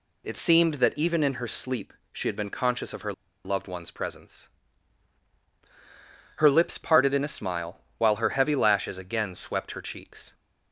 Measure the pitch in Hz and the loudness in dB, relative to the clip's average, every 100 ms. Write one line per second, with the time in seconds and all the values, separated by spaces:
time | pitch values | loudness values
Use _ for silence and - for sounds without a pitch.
0 | _ _ - 113 - 165 165 139 120 143 | _ _ -10 -4 2 4 4 2 0 2
1 | 156 160 143 127 120 - - 127 - - | 0 2 0 0 -6 -6 -4 -4 -4 -16
2 | _ - 120 101 101 - 127 123 95 101 | _ -4 -4 -2 -6 0 0 0 -6 -6
3 | 104 98 _ _ 95 98 98 90 85 - | -6 -8 _ _ -2 -2 -2 -8 -8 -6
4 | 90 80 - - - _ _ _ _ _ | -6 -6 -18 -20 -20 _ _ _ _ _
5 | _ _ _ _ _ _ _ - - - | _ _ _ _ _ _ _ -20 -20 -20
6 | - - - - 151 143 170 - - - | -20 -20 -20 4 6 6 2 -4 4 4
7 | 135 139 139 - 98 87 85 - _ _ | 4 0 -2 -4 -4 -2 -6 -10 _ _
8 | 110 107 113 - 135 143 107 101 - 92 | 2 4 0 2 0 4 4 2 -2 -8
9 | 92 113 104 90 - 98 - 92 - 92 | -4 -2 -2 -6 -4 -4 -4 -10 -10 -12
10 | - - - _ _ _ _ | -14 -18 -18 _ _ _ _